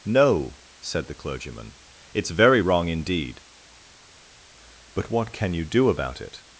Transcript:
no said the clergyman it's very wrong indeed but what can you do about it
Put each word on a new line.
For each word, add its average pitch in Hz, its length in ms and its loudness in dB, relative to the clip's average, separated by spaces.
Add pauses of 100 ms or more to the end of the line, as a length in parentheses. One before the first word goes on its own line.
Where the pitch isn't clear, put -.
no 104 540 4 (220)
said - 280 -6
the 73 140 -14
clergyman 58 540 -10 (400)
it's 104 160 -4
very 113 280 6
wrong 87 300 2
indeed 82 540 -4 (1500)
but - 160 -6
what 113 220 -2
can 92 220 -4
you 82 100 -2
do 120 240 2
about 67 320 -2
it - 240 -16 (160)